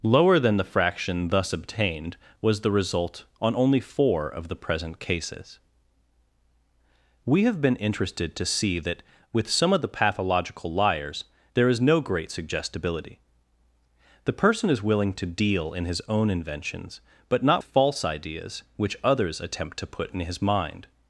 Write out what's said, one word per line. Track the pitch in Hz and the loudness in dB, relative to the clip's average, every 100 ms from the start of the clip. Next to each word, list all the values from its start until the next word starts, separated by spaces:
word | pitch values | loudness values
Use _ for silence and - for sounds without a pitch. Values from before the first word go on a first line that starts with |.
Lower | 110 131 180 175 | 6 6 6 6
than | 120 101 | 4 2
the | |
fraction | 92 101 87 - - 90 87 | 2 2 2 0 -4 -2 2
thus | 95 92 | 2 0
obtained | 85 82 - 101 78 80 - - _ | -6 -6 -2 -2 -2 -10 -12 -20 _
was | 110 104 | 0 2
the | 107 | 2
result | 101 95 90 87 - - _ | 2 2 -2 -4 -8 -20 _
on | 113 | -2
only | 123 131 135 | 2 2 2
four | - - 139 85 76 | 0 0 2 2 -2
of | 65 82 | -8 -8
the | |
present | 85 - 80 80 - | -8 -2 -4 -4 -10
cases. | - 85 - - - - _ _ _ _ _ _ _ _ _ _ _ _ _ _ _ _ | -4 -2 -4 -12 -16 -20 _ _ _ _ _ _ _ _ _ _ _ _ _ _ _ _
We | - 165 | 0 4
have | 233 190 | 4 2
been | 139 | 0
interested | 123 104 104 95 - 82 | 2 0 0 -4 -2 -6
to | - | -4
see | 87 - 104 87 | -4 0 0 0
that | 80 85 _ _ _ | -4 -8 _ _ _
with | 113 107 | -2 0
some | - 170 | 0 2
of | 196 | 2
the | 107 | -2
pathological | - 107 98 92 90 87 - 87 | 0 0 2 0 0 0 -8 -4
liars | 85 104 80 73 - - _ _ | 2 2 0 -6 -12 -16 _ _
there | - 123 | 2 2
is | 117 | 4
no | 127 160 | 4 2
great | - 98 80 | 0 -4 -4
suggestibility. | - 78 80 - 82 87 82 69 - _ _ _ _ _ _ _ _ _ _ | -10 -6 -6 -6 -6 -4 -4 -8 -20 _ _ _ _ _ _ _ _ _ _
The | - | -6
person | - 196 220 202 | 2 2 2 0
is | 120 | 2
willing | 107 104 101 | 2 2 2
to | 95 90 | -2 -6
deal | 85 104 95 78 | 0 0 0 -2
in | 90 | -4
his | 87 85 - | -4 -4 -2
own | 107 107 | 0 2
inventions, | 90 78 73 - 87 90 - _ _ _ | 0 -4 -8 -8 -10 -14 -18 _ _ _
but | 127 | 2
not | 131 170 | 4 2
false | - 135 139 143 | 2 4 4 2
ideas | 82 76 80 80 87 - _ - | -4 -4 -8 -10 -10 -14 _ -4
which | 101 - | -4 0
others | 123 131 92 78 | 0 2 0 -4
attempt | 87 - 78 - | -8 -6 -8 -8
to | - | -10
put | - 82 | -8 -6
in | 92 | -6
his | 85 85 | -6 -2
mind. | 101 101 80 87 - _ | 0 0 -2 -10 -20 _